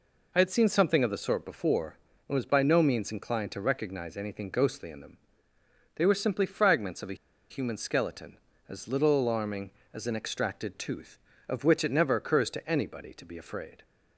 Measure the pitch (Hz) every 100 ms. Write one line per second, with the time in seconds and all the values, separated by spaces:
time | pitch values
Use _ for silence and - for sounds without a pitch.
0 | _ _ _ 175 185 - 220 - 175 151
1 | 120 98 - 104 92 - 165 107 80 -
2 | _ _ - 143 113 139 139 170 156 120
3 | 101 107 - 117 101 101 104 127 98 92
4 | 85 101 104 98 98 120 135 - 85 71
5 | 73 - _ _ _ _ _ _ _ -
6 | 180 196 214 196 190 - 202 147 98 85
7 | 95 98 _ _ _ - 123 107 - 139
8 | 98 - 80 - _ _ - 98 - 135
9 | 151 143 120 113 107 101 98 _ _ -
10 | 117 110 - - 110 - 104 - - 98
11 | - - _ _ - 127 147 160 147 139
12 | 151 113 - 151 113 - - 160 104 71
13 | 71 - 85 82 - 101 80 - _ _
14 | _